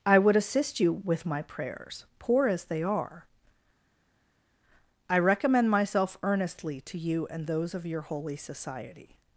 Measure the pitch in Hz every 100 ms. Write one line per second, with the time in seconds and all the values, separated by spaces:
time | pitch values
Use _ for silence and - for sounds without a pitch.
0 | 202 196 202 208 208 269 294 - 170 165
1 | 196 165 170 147 - - 131 - - -
2 | - _ - 247 262 175 - 160 175 208
3 | 127 165 _ _ _ _ _ _ _ _
4 | _ _ _ _ _ _ _ _ _ _
5 | _ 180 175 202 269 254 226 208 202 202
6 | 190 - 196 196 180 - 160 135 - 175
7 | 165 165 156 165 156 160 170 180 165 160
8 | 147 151 151 147 - 143 - 131 117 85
9 | - - _